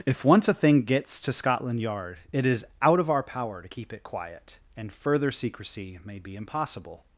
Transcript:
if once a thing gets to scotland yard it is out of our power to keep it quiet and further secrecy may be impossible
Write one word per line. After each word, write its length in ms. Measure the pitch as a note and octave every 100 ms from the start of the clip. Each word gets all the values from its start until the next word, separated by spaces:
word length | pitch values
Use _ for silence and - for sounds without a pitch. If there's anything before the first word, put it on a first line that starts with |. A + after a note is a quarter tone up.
if 200 | - B2+
once 220 | C3 G3 G#3
a 60 |
thing 280 | G3 D3+ D3
gets 400 | A2 C3+ - -
to 120 | -
scotland 460 | - C3+ B2 B2+ A#2
yard 380 | A2 G#2 F2 F2 -
it 140 | C#3
is 200 | C3 A#2 - _
out 180 | D3 F3+
of 100 | D#3+
our 120 | C#3+
power 400 | - B2+ A#2 F#2+
to 80 | E2+
keep 260 | - A2
it 120 | G#2
quiet 540 | - G2 E2+ E2 - - _ -
and 160 | G#2+
further 400 | - D3 C#3+ C#3
secrecy 680 | - A#2+ - G2+ - F#2+ F2+
may 140 | G2+ G2
be 180 | F#2 G2
impossible 680 | G#2+ D#3 D3 - E2 E2 _